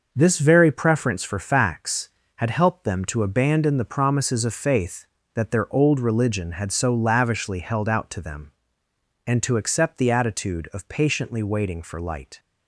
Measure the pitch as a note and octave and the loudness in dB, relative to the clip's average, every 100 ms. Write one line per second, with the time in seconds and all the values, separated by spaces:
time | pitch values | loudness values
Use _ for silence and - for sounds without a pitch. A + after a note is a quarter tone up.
0 | _ B2 E3+ F3 D3 E3+ E3 - D#3+ D3+ | _ 2 4 4 6 8 6 4 0 2
1 | B2+ F#2+ - G2 - C3+ G#2 D2+ - - | 0 -4 -6 -8 0 2 2 -2 -8 -8
2 | - _ _ - A2+ C3 F3+ - - F#2 | -8 _ _ -4 -4 2 2 2 -4 -4
3 | F#2+ A2+ G2+ G2+ C#3 D#3 D3+ C#3 G#2+ - | -2 -2 0 0 2 2 0 0 -4 0
4 | C#3 C#3+ C3 B2 A#2 - C#3+ B2+ F2 - | 0 0 0 -2 -2 -2 0 0 -2 -10
5 | _ _ _ - A2 A#2 - C3 D3 C#3+ | _ _ _ -6 -2 -2 0 2 4 4
6 | A#2+ A2 B2 G2+ E2+ E2 G2+ - B2+ A#2+ | 2 2 0 -2 -6 -6 -6 -2 0 0
7 | A2+ A#2 A#2+ G#2+ - F#2 - A2+ G#2+ A2 | 2 2 2 -2 -4 -8 -4 -4 0 -2
8 | - - D#2+ D2 D2 _ _ _ _ _ | -4 -12 -10 -12 -16 _ _ _ _ _
9 | _ _ - A#2+ - A#2 - - D#3+ - | _ _ -2 -2 0 -2 0 0 0 2
10 | B2 A#2+ A#2+ - G2+ E2+ D2+ G2 - - | 2 2 0 -2 -6 -6 -8 -14 -10 -2
11 | D3+ - - A#2 G#2 G#2+ G2+ E2+ E2 E2+ | 0 0 -4 -4 -2 -2 -2 -6 -10 -8
12 | E2+ D2+ C2+ - _ _ | -8 -8 -10 -20 _ _